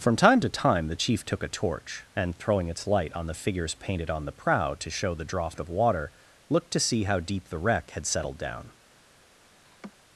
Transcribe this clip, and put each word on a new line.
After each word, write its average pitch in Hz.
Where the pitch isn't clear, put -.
From 117
time 233
to 110
time 95
the 82
chief -
took -
a 80
torch, -
and 90
throwing 95
its -
light 95
on 85
the 85
figures 90
painted 85
on 78
the 69
prow 98
to 80
show 90
the 80
draught 82
of 78
water, 87
looked 165
to 170
see 117
how 95
deep 92
the 82
wreck 95
had -
settled 71
down. 62